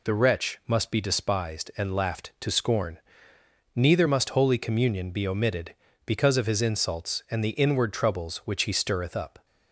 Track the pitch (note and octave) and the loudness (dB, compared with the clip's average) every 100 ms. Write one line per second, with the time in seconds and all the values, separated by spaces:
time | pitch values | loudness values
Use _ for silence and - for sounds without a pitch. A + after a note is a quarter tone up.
0 | - G#2+ B2+ G2+ - - - A2+ - A2+ | -2 2 4 2 -2 -8 0 0 2 -2
1 | G2 - - G2 E2+ D#2+ - - G2 F#2+ | -2 -2 0 0 -2 -8 -10 -6 -2 0
2 | F#2 F2 - _ - - - A2+ F2 E2 | -2 -4 -14 _ -4 -2 0 0 -2 -8
3 | _ - - _ _ _ _ - C3+ E3+ | _ -20 -20 _ _ _ _ 2 4 6
4 | E3 C3+ - C3 C3+ B2 - A2+ B2 G2 | 4 2 2 2 2 2 0 0 0 0
5 | F#2 F#2+ G2 G2 A2+ F2 E2 - _ _ | -4 -4 -2 0 -2 -2 -10 -18 _ _
6 | - A2+ C#3 B2+ A2 G#2 A2+ G#2+ - E2 | -6 2 4 2 0 0 0 0 -2 -4
7 | - - _ A2+ G#2+ B2+ C#3+ C3+ A#2 - | -6 -10 _ -2 -2 2 2 2 0 0
8 | A#2 F#2+ E2 - - G2+ - - - F#2+ | 0 0 -8 -8 -6 -4 -2 -2 -2 -2
9 | F2 G#2+ D#2 - _ _ _ | -2 -6 -8 -14 _ _ _